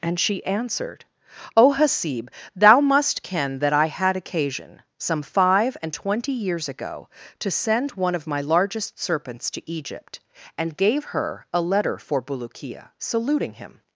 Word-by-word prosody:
and 170 Hz, +1 st, -2 dB
she 200 Hz, +1 st, +1 dB
answered, 240 Hz, -, -3 dB, 0.5 s
"O 260 Hz, +5 st, +9 dB
Hasib, 160 Hz, -, +1 dB, 0.3 s
thou 210 Hz, +6 st, +10 dB
must 285 Hz, 0 st, +3 dB
ken 140 Hz, -7 st, -3 dB
that 145 Hz, 0 st, +2 dB
I 150 Hz, +1 st, +5 dB
had 185 Hz, +4 st, 0 dB
occasion, 155 Hz, -7 st, -5 dB, 0.2 s
some 160 Hz, -3 st, -2 dB
five 195 Hz, -, +3 dB
and 160 Hz, -1 st, -6 dB
twenty 210 Hz, -, -2 dB
years 180 Hz, -, -3 dB
ago, 135 Hz, +1 st, -9 dB, 0.3 s
to 200 Hz, -, -2 dB
send 235 Hz, +8 st, 0 dB
one 185 Hz, -4 st, -1 dB
of 165 Hz, -2 st, -5 dB
my 145 Hz, -2 st, -2 dB
largest 185 Hz, +8 st, 0 dB
serpents 140 Hz, -9 st, -3 dB
to -, -, -9 dB
Egypt 160 Hz, -3 st, -9 dB, 0.4 s
and 165 Hz, -1 st, -4 dB
gave 225 Hz, +10 st, +2 dB
her -, -, -5 dB
a 175 Hz, -, +2 dB
letter 195 Hz, +4 st, 0 dB
for 140 Hz, -3 st, -2 dB
Bulukiya, 125 Hz, -3 st, -9 dB
saluting 240 Hz, +6 st, -1 dB
him. -, -, -16 dB
185 Hz, 155 wpm, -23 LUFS, 150-225 Hz, 0.5 s, thou